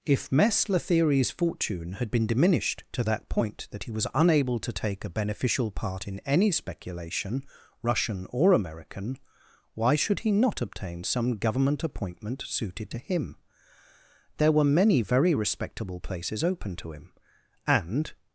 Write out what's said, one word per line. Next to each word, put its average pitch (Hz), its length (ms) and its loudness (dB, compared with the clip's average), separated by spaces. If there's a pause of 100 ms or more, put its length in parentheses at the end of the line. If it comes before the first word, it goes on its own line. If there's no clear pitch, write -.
If - 260 0
Mess 180 360 4
Lethierry's 165 600 2
fortune 92 640 -4
had 107 160 -4
been 113 160 2
diminished 127 560 2 (120)
to - 100 -2
that 107 260 -2
point - 400 -2
that - 140 -8
he 120 80 -8
was 110 240 -2
unable 143 420 2
to 110 160 -4
take - 320 -4
a 92 60 -6
beneficial 110 580 -2
part 95 380 -4
in 98 180 -6
any 170 240 2
speculation, 90 960 -6 (380)
Russian 107 480 -2
or 151 200 4
American, 98 680 0 (560)
why 113 180 2
should - 280 0
he 110 100 0
not 107 280 2
obtain 87 440 -6
some 120 340 0
government 131 460 0
appointment 107 580 -6
suited - 480 -6
to - 80 -8
him? 156 380 -4 (1000)
There 151 160 4
were 151 100 6
many 151 380 4
very 135 340 2
respectable 101 680 -4
places 104 420 -4
open 92 320 -2
to 82 160 -10
him, 76 220 -14 (520)
and 117 460 0 (240)